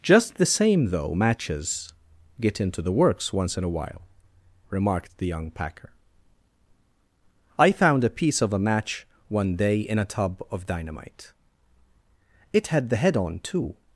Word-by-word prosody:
"Just 225 +5 +6
the 180 - +4
same, 200 - +4
though, 85 -4 -3
matches 85 -5 -1 0.5
get 110 -2 0
into 95 -4 -3
the 90 +2 -2
works - - +3
once 95 -2 -2
in 95 - -4
a 90 - -2
while," 85 +2 -8 0.6
remarked 95 -3 -2
the 95 - -3
young 80 -2 -6
packer. - - -10 1.7
"I - - +9
found 165 -10 +4
a 115 - 0
piece 150 -4 +2
of 110 -3 +2
a 100 - 0
match 110 +1 -1 0.2
one 100 -4 -1
day 105 +3 +2
in 105 0 -2
a 105 0 -3
tub 95 -3 -3
of 95 -2 -8
dynamite; 80 -4 -10 1.2
it 215 +1 +2
had 150 -7 0
the 125 - +2
head 185 +8 +3
on, 85 -3 -2
too. - - -4
100 Hz, 160 wpm, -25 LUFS, 90-120 Hz, 1.7 s, I